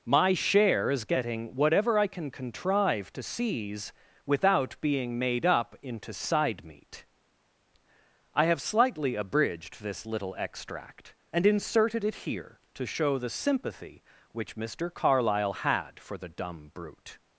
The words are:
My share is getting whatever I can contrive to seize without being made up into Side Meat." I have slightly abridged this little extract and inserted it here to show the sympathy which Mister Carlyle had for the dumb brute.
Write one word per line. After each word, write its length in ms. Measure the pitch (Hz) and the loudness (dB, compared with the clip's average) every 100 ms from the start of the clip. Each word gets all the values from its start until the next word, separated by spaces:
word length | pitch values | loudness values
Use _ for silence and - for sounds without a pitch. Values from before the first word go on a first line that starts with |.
My 280 | - 143 185 | 4 4 6
share 560 | 185 - 202 208 110 110 | 2 4 4 6 4 2
is 160 | 139 | -2
getting 480 | 110 147 120 113 113 | 0 -2 0 -4 -6
whatever 460 | 127 151 165 214 214 | 0 4 4 4 2
I 80 | 208 | 0
can 240 | - 147 | -2 -8
contrive 800 | - 127 - 185 196 196 110 95 | -6 -8 -4 0 2 2 0 -4
to 80 | - | -10
seize 720 | 120 - 240 139 104 104 - _ _ _ | -8 -4 -2 -2 -4 -6 -10 _ _ _
without 500 | - 143 190 185 127 - | 0 4 4 4 0 -2
being 380 | 151 139 123 120 | 0 0 0 0
made 260 | 127 123 | 0 2
up 300 | 165 147 117 - | 4 2 0 -10
into 280 | 135 113 - | -8 -8 -8
Side 540 | 107 - 156 143 90 | -8 0 2 2 -2
Meat." 400 | 80 - _ - - _ _ _ _ _ _ _ _ _ _ _ _ | -10 -18 _ -20 -20 _ _ _ _ _ _ _ _ _ _ _ _
I 120 | - | 0
have 180 | 165 156 | 2 2
slightly 500 | - 214 254 165 139 | 0 2 2 2 0
abridged 680 | 107 98 143 127 85 - - | 0 0 2 2 0 -10 -8
this 240 | 104 98 113 | -6 -6 -4
little 260 | 110 95 92 | -4 -4 -4
extract 760 | 95 - - 82 - - - _ _ | -6 -8 -10 -10 -10 -18 -20 _ _
and 140 | 170 | 2
inserted 580 | 196 208 - 226 220 233 | 4 4 2 2 2 0
it 220 | 208 - | -4 -4
here 340 | - 101 - - _ | -6 -6 -8 -18 _
to 140 | - 123 | -8 -6
show 320 | - 147 139 | 0 0 0
the 100 | 120 | -4
sympathy 720 | - 285 277 120 - 82 73 _ - _ | -2 0 0 -2 -8 -14 -16 _ -20 _
which 260 | 113 107 - | -8 -6 -4
Mister 320 | 110 - 175 | -6 -4 -6
Carlyle 640 | - 151 131 117 104 101 | 0 4 4 4 2 0
had 480 | 95 147 110 73 - | 0 0 0 -2 -16
for 180 | - 95 | -12 -10
the 120 | 87 | -8
dumb 420 | - 90 82 76 | -6 -8 -8 -12
brute. 460 | 90 82 - - - _ | -12 -12 -14 -20 -20 _